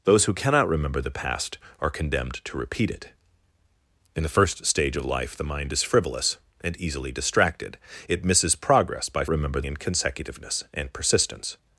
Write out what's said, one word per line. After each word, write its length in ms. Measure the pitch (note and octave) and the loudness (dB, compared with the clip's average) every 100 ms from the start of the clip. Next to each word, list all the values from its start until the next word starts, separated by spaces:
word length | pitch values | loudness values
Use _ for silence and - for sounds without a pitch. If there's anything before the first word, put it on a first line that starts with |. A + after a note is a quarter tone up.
Those 220 | - G#2 | 6 6
who 80 | - | 6
cannot 340 | F#2 C3+ D3 G2 | 2 2 4 4
remember 340 | D#2+ D2 C2+ | 0 0 -2
the 100 | B1+ | -4
past 460 | - C2 - - - - - | -6 -4 -4 -6 -10 -18 -4
are 100 | D2 | -4
condemned 540 | - D2+ C#2 B1+ - | -2 -2 -2 -4 -8
to 120 | - C2+ | -8 -8
repeat 320 | A#1 - A2+ | -6 -2 -2
it. 200 | - - _ _ _ _ _ _ _ _ _ _ | -2 -12 _ _ _ _ _ _ _ _ _ _
In 80 | - | -4
the 60 | D#2 | 0
first 360 | G2+ F#2+ - | 4 4 2
stage 320 | - - C#2+ C#2+ | 0 2 0 0
of 80 | |
life 300 | B1+ C2 B1 | -2 -4 -4
the 80 | - | -6
mind 280 | D2 D2 C#2+ | -6 -6 -4
is 120 | C#2 | -4
frivolous 540 | - B2 D#2+ B1+ - - _ _ | 2 2 2 -2 -4 -4 _ _
and 140 | F2 E2 | -8 -6
easily 340 | E2 C#2 C2 | -6 -4 -6
distracted; 640 | B1 - - F2+ - G1+ - - - - | -4 0 4 2 0 -12 -14 -18 -18 -4
it 180 | F2 | 0
misses 300 | F2+ F#2 F2 | 4 4 4
progress 540 | - - C3+ C#2+ B1+ - | 0 6 4 4 -4 -4
by 160 | - D2 | -2 0
remember 340 | D#2+ D2 C#2 C#2 | 0 2 -2 -4
in 100 | C#2+ | -6
consecutiveness 880 | - F2+ - - - - - - - | -2 -2 -2 -4 -10 -10 -6 -6 -6
and 180 | - C#2+ | -8 -8
persistence. 680 | - - G2+ - - - - _ | -4 2 2 2 -4 -12 -12 _